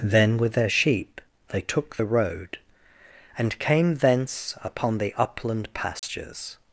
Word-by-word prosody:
Then 110 +1 +5
with 115 -1 +1
their 115 -3 +2
sheep 95 - +2 0.3
they - - -2
took - - -3
the 115 - -1
road, 110 -4 -1 0.8
and 115 -3 -1
came 160 +1 +3
thence 130 -1 +1
upon 115 -3 -2
the 105 -1 -3
upland 110 -2 -3
pastures. - - -7
115 Hz, 135 wpm, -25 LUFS, 110-125 Hz, 0.8 s, Then